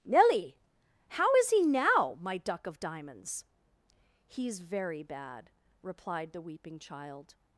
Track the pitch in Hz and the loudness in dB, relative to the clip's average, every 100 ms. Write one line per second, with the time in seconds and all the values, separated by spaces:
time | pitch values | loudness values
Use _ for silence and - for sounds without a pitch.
0 | - 285 453 247 143 _ _ _ _ _ | 4 8 8 6 -2 _ _ _ _ _
1 | _ - 403 523 480 427 330 269 320 480 | _ 0 4 6 6 4 4 4 4 2
2 | 131 123 180 185 - 175 185 156 170 160 | 0 -6 -8 -6 -6 -6 -8 -8 -8 -8
3 | 147 113 123 - - _ _ _ _ _ | -12 -14 -12 -12 -14 _ _ _ _ _
4 | _ _ _ - 247 196 170 196 185 151 | _ _ _ -8 -6 -8 -6 -4 -4 -6
5 | 151 139 135 123 - _ _ _ 185 180 | -10 -10 -10 -14 -18 _ _ _ -14 -12
6 | - 170 160 175 165 156 165 156 - 143 | -6 -6 -6 -10 -12 -14 -14 -16 -14 -14
7 | 143 139 - - _ | -12 -14 -18 -20 _